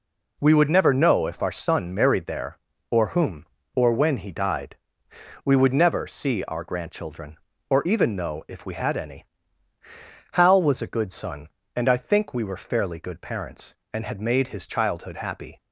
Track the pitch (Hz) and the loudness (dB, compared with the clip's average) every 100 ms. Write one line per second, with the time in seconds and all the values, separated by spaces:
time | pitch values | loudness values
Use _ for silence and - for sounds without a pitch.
0 | _ _ _ _ 147 151 143 175 165 131 | _ _ _ _ 4 6 6 4 4 4
1 | 165 104 82 - 95 - - 160 90 92 | 4 4 0 -2 -4 -2 -2 -2 -2 0
2 | 135 107 87 78 64 - _ _ _ 117 | 2 2 -2 -6 -8 -12 _ _ _ 0
3 | 107 - 139 80 - _ _ - 120 117 | 0 0 -2 -4 -18 _ _ 0 2 2
4 | 156 123 95 87 98 76 69 - _ _ | 0 0 -6 -4 -2 -2 -6 -16 _ _
5 | _ - - - - 135 131 135 170 101 | _ -20 -20 -6 2 4 4 4 2 2
6 | 76 - 139 107 - 82 82 87 85 - | -6 -4 -2 -2 -4 -6 -6 -6 -6 -8
7 | 82 78 76 - _ _ _ 135 170 208 | -10 -10 -14 -14 _ _ _ 0 2 2
8 | 147 95 85 76 - 110 - 90 127 135 | 2 0 -4 -6 -10 -10 -8 -4 -4 -4
9 | 76 69 _ _ _ _ _ _ - - | -6 -12 _ _ _ _ _ _ -20 -20
10 | - - _ - 180 190 160 131 107 117 | -20 -20 _ 4 6 6 4 0 -2 -2
11 | 101 - 95 76 73 _ _ - 120 127 | -2 -4 -8 -10 -14 _ _ -2 2 2
12 | - 208 214 127 101 92 - 117 95 85 | 2 0 0 -4 -4 -6 -2 -2 0 -4
13 | 92 85 - 110 73 71 - - _ 113 | -8 -10 -8 -6 -6 -10 -16 -16 _ -8
14 | 107 101 110 131 131 101 - - 110 87 | -6 -4 0 0 0 -6 -6 -2 0 -2
15 | 95 82 101 - 82 - _ | -8 -8 -8 -8 -12 -16 _